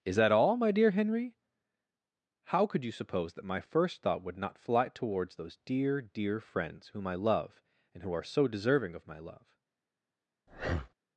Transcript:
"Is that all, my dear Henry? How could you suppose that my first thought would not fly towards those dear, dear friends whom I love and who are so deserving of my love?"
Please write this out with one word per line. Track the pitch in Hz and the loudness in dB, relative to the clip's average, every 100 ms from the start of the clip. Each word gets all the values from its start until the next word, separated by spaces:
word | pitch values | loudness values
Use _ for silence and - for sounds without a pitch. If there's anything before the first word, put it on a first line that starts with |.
"Is | - 95 | 0 4
that | 107 | 6
all, | 107 151 240 | 6 6 4
my | 226 | 2
dear | 208 220 | 4 4
Henry? | 190 214 226 247 _ _ _ _ _ _ _ _ _ _ _ | 4 0 -2 -4 _ _ _ _ _ _ _ _ _ _ _
How | - 175 208 | -2 2 2
could | 156 123 | 0 -4
you | |
suppose | - 110 92 82 | -8 -4 -2 -2
that | - | -8
my | 98 95 | -6 -6
first | - 156 175 - | -2 0 0 -2
thought | 101 85 | -2 -2
would | 90 87 | -4 -6
not | 98 - | -8 -8
fly | - 117 123 | 0 0 0
towards | - 120 95 90 - | -4 -4 -2 -4 -8
those | 82 - | -14 -14
dear, | - 131 139 139 | -6 -2 0 -2
dear | 110 - 104 107 | -6 -4 -2 -4
friends | - 98 80 82 - | -4 -4 -4 -8 -14
whom | 107 95 | -8 -4
I | 90 | 0
love | 110 95 - _ _ _ _ | 2 2 0 _ _ _ _
and | 90 | -12
who | 92 | -4
are | 85 | -4
so | - - 135 | -2 0 0
deserving | 107 110 139 98 | 0 0 0 0
of | 82 - | -10 -14
my | 78 | -14
love?" | 82 - _ _ _ _ _ _ _ _ _ _ _ - - 80 64 _ _ | -14 -16 _ _ _ _ _ _ _ _ _ _ _ -8 -4 -4 -6 _ _